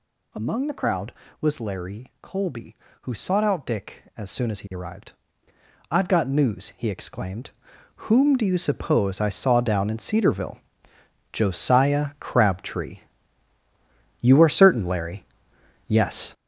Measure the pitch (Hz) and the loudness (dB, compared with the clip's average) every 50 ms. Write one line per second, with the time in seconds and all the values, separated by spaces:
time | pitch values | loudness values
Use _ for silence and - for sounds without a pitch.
0 | _ _ _ _ _ _ _ - 107 127 185 247 277 302 285 - - 117 98 92 | _ _ _ _ _ _ _ -8 -6 -4 -4 -4 -4 -6 -6 -2 -2 -2 -2 -2
1 | 98 113 - - - - - _ - 156 - - 117 104 98 92 90 92 101 107 | -6 -10 -12 -18 -20 -20 -12 _ -2 -2 -2 -2 -4 -4 -4 -4 -6 -8 -10 -12
2 | 123 - _ _ - - - 196 202 175 123 117 98 82 - _ _ _ _ _ | -14 -18 _ _ -20 -8 -6 -4 -4 -4 -6 -8 -12 -14 -20 _ _ _ _ _
3 | _ 135 120 - - - 185 208 214 214 196 160 127 - 117 101 - - - - | _ -8 -6 -6 -2 0 0 2 2 0 -2 -2 -2 -4 -4 -4 -6 -10 -20 -20
4 | _ - _ - 104 - - - 123 113 107 - - 101 95 90 90 87 87 87 | _ -20 _ -10 -8 -6 -4 -4 -2 -2 -4 -6 -8 -10 -10 -8 -8 -10 -12 -14
5 | - - _ _ _ _ _ _ _ _ _ _ _ _ _ _ _ _ 160 180 | -18 -20 _ _ _ _ _ _ _ _ _ _ _ _ _ _ _ _ -2 -2
6 | 185 180 196 170 131 135 135 147 143 120 95 82 - - - _ - 110 95 - | 0 2 2 2 2 2 2 2 2 2 0 -4 -10 -14 -10 _ -4 -4 -4 -4
7 | - - - 110 92 92 95 110 131 - _ _ _ - - - - _ _ - | -8 -10 -8 -6 -6 -6 -6 -8 -10 -14 _ _ _ -20 -20 -20 -20 _ _ -20
8 | - - 214 254 285 294 277 240 233 190 180 175 - - 131 - - - 156 120 | -2 2 2 4 4 4 2 2 0 0 0 0 -2 -2 -4 -4 -2 0 2 2
9 | 101 98 95 - 107 104 - - - 131 123 120 120 120 107 98 101 104 110 113 | 2 0 0 0 -2 -2 0 0 2 2 2 2 2 2 0 0 0 -2 -2 -4
10 | - - - 220 226 143 101 101 92 - - - _ _ _ _ - _ _ _ | -2 0 0 2 2 2 0 0 -6 -8 -8 -16 _ _ _ _ -20 _ _ _
11 | _ _ _ _ _ _ - - 110 98 87 - - - 127 127 135 143 143 147 | _ _ _ _ _ _ -2 0 0 0 0 -2 2 4 4 4 4 2 0 -2
12 | 147 143 - _ - - - 127 110 101 90 90 - - - 92 80 67 - - | -2 -4 -8 _ -16 0 2 4 4 4 2 -2 -8 -8 -6 -6 -6 -6 -12 -16
13 | _ _ _ _ _ _ _ _ _ _ _ _ _ _ _ _ _ _ _ _ | _ _ _ _ _ _ _ _ _ _ _ _ _ _ _ _ _ _ _ _
14 | _ _ _ _ - 120 131 147 165 151 - - 196 190 - 120 92 87 92 87 | _ _ _ _ 4 4 6 8 6 4 6 6 6 6 6 2 -2 -2 -2 -4
15 | 82 85 95 104 _ _ _ _ _ _ _ _ _ _ _ _ _ _ 107 107 | -4 -6 -10 -12 _ _ _ _ _ _ _ _ _ _ _ _ _ _ 2 2
16 | 101 - - - - - - _ _ | 2 2 0 -4 -4 -4 -6 _ _